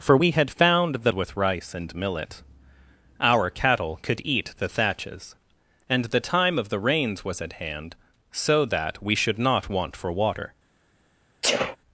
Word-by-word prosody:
For 140 -2 +7
we 170 +5 +5
had 150 -4 +2
found 170 -3 +4
the 120 -1 +2
with 95 -1 -5
rice 95 -3 -1
and 85 -2 -9
millet. 90 -4 -6 0.8
Our - - +4
cattle 80 0 +1
could - - -2
eat - - -1
the - - -3
thatches. - - -3 0.6
And 125 -1 +2
the 125 +1 +1
time 180 +2 +2
of 100 - -7
the 105 -1 -3
rains 110 - 0
was - - -6
at - - -9
hand, 80 +3 -9 0.3
so 150 -1 +2
that 80 -4 -3
we 105 +1 +1
should 110 +2 +1
not 130 +1 +1
want 95 -5 -4
for 90 - -6
water. 105 +2 -2
105 Hz, 160 wpm, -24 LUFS, 90-140 Hz, 0.8 s, For